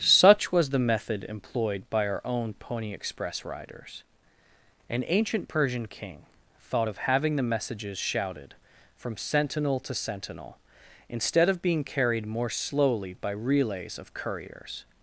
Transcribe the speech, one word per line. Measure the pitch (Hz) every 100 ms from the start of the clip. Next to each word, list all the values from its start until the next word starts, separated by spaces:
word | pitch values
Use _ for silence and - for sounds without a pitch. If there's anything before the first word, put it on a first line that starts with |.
Such | - - 185 208 -
was | 180 143
the | 135
method | 120 110 - 104 -
employed | 107 - 123 110 101 -
by | 110 104
our | 98
own | - 123 113 -
pony | - 117 110
express | 95 - - 90 -
riders. | - 71 - - - - _ _ _ _ _ _ _ _ _
An | 120 123
ancient | 185 220 208 -
Persian | 156 135 123
king | 113 - 101 76 - _ _ _ -
thought | 123 110
of | 101 -
having | 131 156
the | 147
messages | 123 113 - 107 104 98
shouted | - 113 98 82 71 - _ - - _
from | 123 110
sentinel | - 147 147 156 147 135
to | -
sentinel, | 127 - 101 - 82 64 - _ - - - _
instead | 117 - 170 175
of | 185
being | 180 160
carried | 143 - 123 113 107
more | 110 120
slowly | - - 143 139 113 95 92
by | 101
relays | 104 120 143 120 95 87 -
of | -
couriers. | - 117 95 85 - - - - _